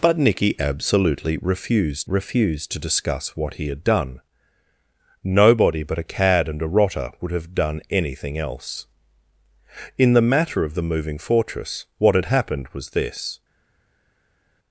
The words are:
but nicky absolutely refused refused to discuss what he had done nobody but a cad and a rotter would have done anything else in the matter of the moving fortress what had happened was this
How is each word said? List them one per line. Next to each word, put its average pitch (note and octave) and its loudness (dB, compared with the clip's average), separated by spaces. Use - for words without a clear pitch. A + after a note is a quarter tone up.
but E3+ 2
nicky G#2+ 2
absolutely D#2 0
refused F2+ -4
refused F#2+ -2
to - -6
discuss - -6
what D2+ -6
he D2+ -6
had C#2 -8
done C#2+ 0
nobody G2 4
but D#2+ -4
a D#2+ -6
cad F#2 2
and D2+ -4
a D#2+ -2
rotter F2 0
would E2+ -6
have E2+ -6
done D#2 -2
anything D2 -2
else C2+ -8
in B2 6
the A#2+ 8
matter B2 2
of D2+ -4
the E2 -2
moving D#2 -2
fortress - -2
what G#2 6
had F2+ 4
happened F2+ -2
was - -12
this - -6